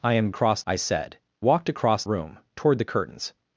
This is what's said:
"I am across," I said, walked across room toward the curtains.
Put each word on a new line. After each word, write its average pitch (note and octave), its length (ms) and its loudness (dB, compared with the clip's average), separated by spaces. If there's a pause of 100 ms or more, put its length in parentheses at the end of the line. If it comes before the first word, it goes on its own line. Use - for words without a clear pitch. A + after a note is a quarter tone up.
"I A#2+ 120 2
am A2 160 2
across," G#2+ 380 2
I F#2+ 100 0
said, - 420 -4 (220)
walked D#3+ 300 2
across A2 340 0
room F2 360 -4 (160)
toward C#3+ 240 2
the A2 120 -2
curtains. - 420 -6 (220)